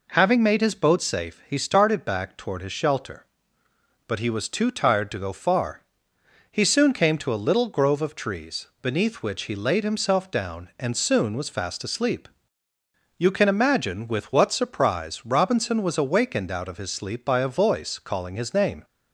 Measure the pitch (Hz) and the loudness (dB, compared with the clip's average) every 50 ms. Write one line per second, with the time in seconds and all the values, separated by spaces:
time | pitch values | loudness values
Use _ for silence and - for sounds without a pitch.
0 | _ _ - 165 185 190 247 240 226 214 208 214 220 220 - - - 151 175 175 | _ _ 2 4 4 6 6 4 4 4 4 2 2 0 0 2 4 4 4 4
1 | - - - 90 85 85 - _ - _ 139 135 - - - 196 208 214 220 165 | 2 -4 -4 -4 -4 -6 -10 _ -10 _ -6 -6 -2 2 4 4 4 4 2 -2
2 | - - 98 92 95 95 _ - - 110 95 90 92 95 - - - 151 139 139 | -2 -4 -4 -2 -4 -6 _ -12 -8 -8 -6 -6 -6 -8 -6 0 2 2 2 0
3 | - - 71 - _ _ _ _ _ _ _ _ _ _ _ _ _ _ _ _ | -2 -10 -16 -16 _ _ _ _ _ _ _ _ _ _ _ _ _ _ _ _
4 | _ - 113 98 113 120 113 107 - - - - 226 247 - - - 131 110 104 | _ -6 -4 -2 -2 -2 -2 -2 -4 -6 -2 -2 -2 -2 0 2 2 4 4 2
5 | 104 101 - 95 95 98 98 - - 180 185 175 101 76 67 - _ _ _ _ | 0 -2 -6 -6 -6 -6 -8 -2 0 0 2 2 0 -4 -8 -14 _ _ _ _
6 | _ _ _ _ _ _ _ _ _ _ _ 208 208 - - 285 294 285 262 - | _ _ _ _ _ _ _ _ _ _ _ 0 2 2 4 4 4 4 4 4
7 | 170 156 156 151 - 135 113 104 104 131 185 233 240 214 - - 139 139 147 143 | 2 2 2 0 -2 -2 -2 0 0 2 2 2 0 0 0 2 2 2 2 0
8 | 156 147 - - - 123 98 82 78 80 - - - _ _ _ - 123 123 160 | -2 -6 -6 -8 -6 -6 -6 -6 -8 -10 -12 -12 -12 _ _ _ -6 -4 0 0
9 | 208 226 - - - 107 98 - - - 107 98 101 123 165 220 208 208 214 208 | -2 -2 -2 -4 -6 -6 -6 -6 -6 -6 -6 -2 0 0 0 0 0 -2 -2 -2
10 | - - 190 190 190 - - 113 95 90 82 85 90 - _ - 131 120 117 - | 0 2 2 0 0 -2 -4 -4 -4 -4 -8 -10 -14 -16 _ -6 -4 -4 -2 -2
11 | - - 269 233 139 107 104 123 151 - - - 90 87 - - - - - - | 0 2 2 2 2 0 -2 -4 -8 -6 -4 -4 -4 -4 -6 -8 -8 -8 -4 -4
12 | 233 247 151 - _ - _ _ _ _ _ _ _ _ _ _ _ _ _ _ | -2 -2 -2 -4 _ -20 _ _ _ _ _ _ _ _ _ _ _ _ _ _
13 | _ _ _ _ 165 190 190 - 208 202 196 202 240 277 277 190 120 104 87 101 | _ _ _ _ 2 2 4 6 4 4 4 2 2 2 2 0 -2 -4 -6 -6
14 | 113 113 113 104 - - - 139 196 - - - 247 247 - - 139 113 92 85 | -6 -4 -4 -4 -4 0 4 4 4 4 2 -4 -4 -4 0 2 2 2 2 0
15 | 80 80 - - - 113 127 143 180 190 247 233 - - 233 226 196 175 160 - | -6 -8 -12 -12 -4 0 2 2 2 2 2 -2 0 0 -2 0 0 0 0 0
16 | 147 131 160 208 247 240 - 113 95 85 92 90 92 95 87 107 98 90 - - | 0 2 2 0 0 0 -2 -6 -4 -4 -6 -6 -6 -8 -8 -8 -8 -8 -8 -8
17 | 107 95 110 120 _ - 127 123 131 131 127 - 196 220 151 80 76 - - - | -6 -6 -8 -6 _ 0 0 0 0 0 0 2 2 2 2 -2 -4 -8 -10 -10
18 | _ - 104 92 90 90 92 113 120 - - 196 202 151 95 92 - _ _ _ | _ -6 -4 -4 -4 -6 -6 -6 -6 -2 0 0 0 0 -2 -8 -16 _ _ _
19 | _ _ | _ _